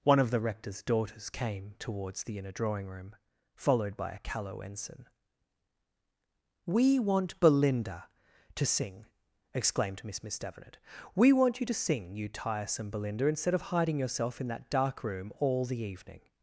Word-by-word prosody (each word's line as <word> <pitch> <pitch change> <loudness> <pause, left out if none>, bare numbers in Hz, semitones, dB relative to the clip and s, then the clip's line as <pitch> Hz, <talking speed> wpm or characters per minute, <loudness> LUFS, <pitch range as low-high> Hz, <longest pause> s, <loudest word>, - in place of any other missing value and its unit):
One 140 0 +8
of 130 -4 +4
the 120 - +3
Rector's 110 -3 -5
daughters 110 -1 -1
came 105 -4 -6
towards 100 -6 -6
the 105 -4 -7
inner 95 0 -9
drawing 105 -1 -3
room, 95 +2 -13 0.4
followed 115 -7 +2
by - - -5
a 95 - -12
callow 100 -1 -7
ensign. 100 +2 -9 1.6
"We 255 +8 +5
want 195 -4 0
Belinda 140 -8 +5 0.5
to - - +1
sing," 95 -1 0 0.5
exclaimed 95 +2 +1
Miss 105 -1 -7
Miss 105 -1 -5
Davenant. - - -12 0.4
"We 255 +7 +10
want 255 -2 +4
you 250 - -2
to 240 - 0
sing, 115 - -1
you 105 0 -5
tiresome 105 0 -3
Belinda, 105 +5 -2
instead 155 +4 +1
of 180 0 -1
hiding 165 -3 +2
yourself 125 -2 -2
in 130 - -4
that 115 -1 -7
dark 135 -1 +1
room 100 -2 -5
all 130 -3 +2
the 125 -2 -4
evening." 100 -4 -10
115 Hz, 160 wpm, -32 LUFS, 100-140 Hz, 1.6 s, We